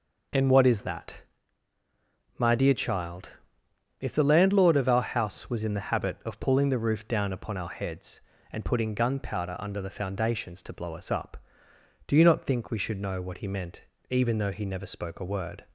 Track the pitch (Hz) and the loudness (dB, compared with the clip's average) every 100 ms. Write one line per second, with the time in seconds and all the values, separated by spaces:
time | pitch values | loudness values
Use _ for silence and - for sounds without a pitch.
0 | _ _ _ 139 135 131 127 107 - 85 | _ _ _ 0 6 8 8 4 -2 -8
1 | - - - _ _ _ _ _ _ _ | -10 -16 -20 _ _ _ _ _ _ _
2 | _ _ _ - 120 117 135 131 - 98 | _ _ _ -2 0 4 4 2 0 -2
3 | 85 90 - - _ _ _ _ _ _ | -4 -10 -14 -20 _ _ _ _ _ _
4 | 131 - 143 156 190 196 180 143 127 123 | -2 2 6 6 6 6 6 6 4 2
5 | 120 123 107 - - 120 107 104 - 113 | 2 -2 -2 -4 -4 -2 0 -2 -2 -2
6 | 95 - 117 - - 131 143 127 113 110 | -2 -4 -10 -4 0 2 2 0 0 -2
7 | - 110 101 92 - 98 87 - 95 82 | -2 -2 -2 -4 -6 -6 -6 -6 -8 -6
8 | - - _ _ _ 110 - 120 110 104 | -12 -14 _ _ _ -6 -2 0 0 0
9 | 120 135 - 95 87 90 101 101 95 - | 0 0 -4 -4 -4 -6 -6 -6 -6 -6
10 | 95 98 113 117 - 85 - 87 87 82 | -6 -2 -2 -2 -6 -12 -12 -8 -8 -6
11 | - 90 - - - _ _ _ _ _ | -4 -4 -4 -16 -18 _ _ _ _ _
12 | - 147 170 156 - 123 - 110 - 98 | 0 6 6 4 0 -2 -2 -6 -4 -4
13 | 98 95 92 90 95 98 87 - - _ | -4 -4 -6 -6 -4 -4 -6 -12 -20 _
14 | _ 127 120 110 101 92 101 92 95 - | _ 0 2 0 0 -2 -4 -4 -6 -6
15 | 85 - 90 98 87 87 - | -8 -6 -4 -4 -4 -10 -16